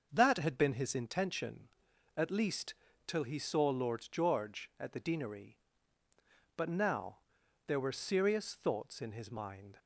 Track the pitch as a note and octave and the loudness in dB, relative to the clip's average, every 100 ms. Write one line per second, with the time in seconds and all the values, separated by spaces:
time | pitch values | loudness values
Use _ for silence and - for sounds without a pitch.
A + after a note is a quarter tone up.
0 | _ D3 C4 A#3 D#3 B2+ D3 B2 C3 C3 | _ 6 6 6 0 4 4 4 -2 -2
1 | A#2 - F#3+ - A#2 A2 G#2 _ _ _ | -2 -2 0 -2 -6 -8 -18 _ _ _
2 | _ - D#3+ G3 G#3 - - - _ _ | _ -2 0 2 0 -2 -8 -12 _ _
3 | - E3 B2 D3 - D#3+ D3 B2+ B2 A#2 | -4 -2 -2 -4 0 4 4 4 0 -2
4 | - - E3+ C3 G#2+ G2+ - _ C3+ D3 | -4 0 2 2 0 -8 -14 _ -8 -6
5 | - E3 A#2+ G#2 G#2 - _ _ _ _ | -2 -2 -4 -8 -14 -20 _ _ _ _
6 | _ _ _ - _ - E3 F3 G#3 B2 | _ _ _ -20 _ -4 -2 0 2 0
7 | F#2+ G#2 _ _ _ _ - C#3+ C3 - | -4 -14 _ _ _ _ -2 0 0 -4
8 | - F#3+ G3+ G#3+ - - - G#2+ - - | 0 2 4 0 -4 -2 -2 -2 -6 -10
9 | A#2+ G#2+ G2+ A2 G2+ F#2+ G2+ G2 | -8 -8 -8 -8 -8 -10 -16 -20